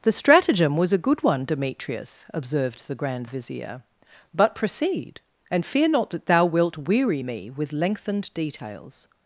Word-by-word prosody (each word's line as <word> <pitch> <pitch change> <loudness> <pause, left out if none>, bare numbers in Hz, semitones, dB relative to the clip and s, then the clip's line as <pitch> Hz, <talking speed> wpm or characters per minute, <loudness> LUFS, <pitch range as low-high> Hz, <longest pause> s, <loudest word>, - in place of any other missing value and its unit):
"The 225 - +4
stratagem 220 - +6
was 175 +1 +2
a 195 - +5
good 285 - 0
one, 135 -1 +1
Demetrius," 135 -2 -6
observed 130 -5 -4
the 140 - -6
grand 125 -5 -6
vizier. 130 0 -9 0.5
"But 205 +6 +3
proceed, 300 - -2 0.3
and 175 -1 0
fear 295 +4 +2
not 300 - +1
that 170 - -8
thou 170 -1 +6
wilt 170 -1 +1
weary 180 - 0
me 115 -5 -8
with 150 +3 -7
lengthened 200 +5 -3
details." 145 - -8
165 Hz, 155 wpm, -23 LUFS, 135-205 Hz, 0.5 s, stratagem